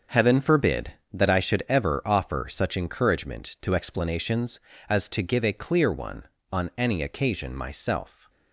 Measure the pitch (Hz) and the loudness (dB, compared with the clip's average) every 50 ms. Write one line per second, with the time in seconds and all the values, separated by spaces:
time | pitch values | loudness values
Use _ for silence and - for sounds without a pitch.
0 | _ _ - 123 110 120 127 135 - - 156 147 120 90 67 60 - - - _ | _ _ 2 4 6 6 4 4 4 4 2 4 4 2 2 0 -4 -8 -14 _
1 | _ _ - 92 98 95 95 95 92 - 110 95 - - 131 139 110 82 71 69 | _ _ 0 2 4 4 4 2 2 2 0 -2 0 0 0 2 2 2 -2 0
2 | - 104 104 98 - - 80 67 60 - - - 95 - - 95 87 82 - - | 0 2 2 2 2 0 -4 -4 -4 -4 -2 -2 -2 0 0 -4 -4 -4 -2 0
3 | 127 110 87 80 - 69 60 57 - - - _ - - 92 85 - - - 95 | 2 2 2 2 -2 -8 -10 -8 -8 -10 -10 _ -2 0 0 0 0 -2 -4 -2
4 | 85 82 82 85 - - 113 117 120 120 - - _ _ - - - - 107 101 | -2 -2 -2 -2 -2 -2 -2 -2 0 -2 -4 -6 _ _ -20 -20 -4 0 0 0
5 | - - - - 95 87 123 123 110 107 101 _ - - 170 175 156 110 78 65 | 0 0 -2 -4 -2 0 0 0 2 0 -2 _ -4 0 2 2 2 2 0 -2
6 | 60 52 52 - - _ _ _ _ _ - 92 87 87 _ - 123 120 104 82 | -6 -10 -10 -12 -16 _ _ _ _ _ -4 -2 -2 -4 _ -2 -2 0 0 -2
7 | 71 69 - - 139 131 101 - - 64 64 67 64 65 - - - - 104 67 | -4 -6 -4 -2 -2 -2 -2 -2 -6 -8 -8 -8 -8 -8 -6 -4 -2 -2 -2 -2
8 | - - - - - _ _ _ _ _ | -4 -10 -20 -20 -20 _ _ _ _ _